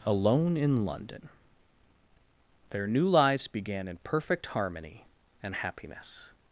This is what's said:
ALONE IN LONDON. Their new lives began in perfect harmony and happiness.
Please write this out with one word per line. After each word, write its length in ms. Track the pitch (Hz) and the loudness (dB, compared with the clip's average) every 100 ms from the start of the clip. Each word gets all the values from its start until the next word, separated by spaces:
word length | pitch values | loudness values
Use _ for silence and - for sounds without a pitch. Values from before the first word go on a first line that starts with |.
| 110 | 2
ALONE 500 | 101 101 135 170 165 | 4 4 4 2 2
IN 260 | 143 131 | 2 2
LONDON. 460 | 98 71 104 - - - _ _ _ _ _ _ _ _ _ _ _ _ _ | 0 -4 -10 -14 -18 -20 _ _ _ _ _ _ _ _ _ _ _ _ _
Their 180 | 101 101 | -4 0
new 180 | 120 185 | 2 6
lives 400 | 170 139 135 - | 6 6 2 -4
began 400 | 110 101 98 95 | -6 -4 -6 -6
in 100 | 85 | -10
perfect 480 | - 156 - 175 - | -4 -4 0 -4 -2
harmony 600 | 117 95 82 80 - - _ _ _ | -2 -2 -4 -12 -18 -20 _ _ _
and 100 | 101 | -8
happiness. 840 | 95 92 - - - - - - _ _ | -6 -8 -8 -14 -14 -12 -12 -14 _ _